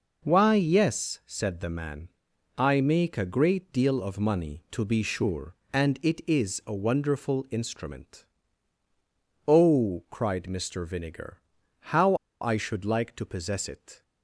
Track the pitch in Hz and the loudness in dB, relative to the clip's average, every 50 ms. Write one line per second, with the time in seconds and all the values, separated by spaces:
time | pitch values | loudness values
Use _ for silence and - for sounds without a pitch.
0 | _ _ _ _ _ 147 165 185 208 220 220 208 180 156 170 202 208 139 - - | _ _ _ _ _ 2 4 6 6 6 4 4 4 4 4 4 4 2 0 -4
1 | - - - - _ _ - - 113 98 87 85 95 87 85 85 82 78 73 73 | -6 -8 -10 -12 _ _ -8 -4 -4 -4 -4 -4 -6 -6 -4 -4 -6 -8 -10 -10
2 | 87 - _ _ _ _ _ _ _ _ _ - 127 139 139 139 135 143 156 170 | -14 -16 _ _ _ _ _ _ _ _ _ 0 2 2 4 4 2 2 2 2
3 | 175 165 - 120 98 92 95 120 147 175 196 185 _ _ - 127 127 135 135 123 | 0 0 -2 -4 -4 -2 2 2 2 2 2 0 _ _ -2 2 2 2 2 0
4 | 95 98 95 101 104 110 104 90 82 76 76 80 _ _ - - 110 101 117 110 | -2 -4 -4 -2 0 0 0 -2 -4 -6 -10 -12 _ _ -6 -6 -2 0 0 0
5 | 104 - - - - 107 85 71 67 78 - _ _ _ - 135 139 143 131 - | 0 -2 -2 -2 -2 -2 -2 -4 -8 -12 -18 _ _ _ 0 2 2 2 0 0
6 | - 160 160 - - - 160 143 110 92 - - _ - 107 98 98 110 127 143 | 0 -2 -2 -2 -2 0 0 0 0 -2 -4 -10 _ -8 -8 -2 0 0 0 2
7 | 143 147 143 135 - - 135 135 135 _ - 110 117 - - - - 73 69 64 | 2 0 -2 -2 -2 -4 -2 -2 -4 _ -6 -6 -6 -6 -10 -10 -10 -10 -10 -12
8 | 65 _ - - _ _ _ _ _ _ _ _ _ _ _ _ _ _ _ _ | -16 _ -20 -20 _ _ _ _ _ _ _ _ _ _ _ _ _ _ _ _
9 | _ _ _ _ _ _ _ _ _ - 151 165 175 170 156 131 117 101 90 85 | _ _ _ _ _ _ _ _ _ 6 6 8 8 8 6 4 2 0 -2 -6
10 | _ _ - - 120 104 95 92 90 92 92 92 - - - 92 87 82 92 87 | _ _ -6 -4 -2 -2 -2 -4 -4 -6 -6 -6 -6 -6 -6 -8 -6 -6 -6 -6
11 | 82 80 80 - - - - _ _ _ _ _ _ _ _ _ _ - - 156 | -6 -8 -12 -12 -14 -14 -16 _ _ _ _ _ _ _ _ _ _ 0 2 2
12 | 185 196 190 - _ _ _ _ - 117 113 107 - - 113 98 98 104 110 113 | 4 4 2 0 _ _ _ _ -2 -2 -2 -2 -2 -4 -6 -4 -2 -2 -2 -2
13 | 120 - _ - 113 - - 92 82 - 101 95 - - 71 _ _ - - _ | -2 -4 _ -10 -10 -8 -6 -8 -4 -4 -4 -4 -6 -8 -10 _ _ -20 -20 _
14 | _ _ _ _ | _ _ _ _